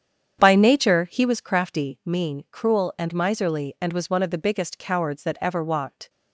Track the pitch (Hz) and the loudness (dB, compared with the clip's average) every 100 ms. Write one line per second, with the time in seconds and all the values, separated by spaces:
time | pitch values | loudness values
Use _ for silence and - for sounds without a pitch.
0 | _ _ _ _ 196 196 214 285 220 170 | _ _ _ _ 6 8 6 4 4 2
1 | 175 - 247 233 - 185 180 160 139 - | 0 -2 0 -2 -2 -4 -2 -4 -6 -8
2 | - 175 165 143 - - 226 214 180 - | -6 -4 -4 -6 -12 -4 0 0 -2 -4
3 | 170 170 180 220 180 156 143 - 175 175 | -6 -2 -2 -2 -2 -2 -6 -6 -4 -4
4 | 165 185 185 165 202 208 175 - - 180 | -2 -2 -2 -2 -2 -2 -6 -10 -4 -2
5 | 160 143 170 151 180 175 160 156 135 _ | -2 -4 -6 -4 -4 -4 -4 -4 -4 _
6 | - _ _ | -20 _ _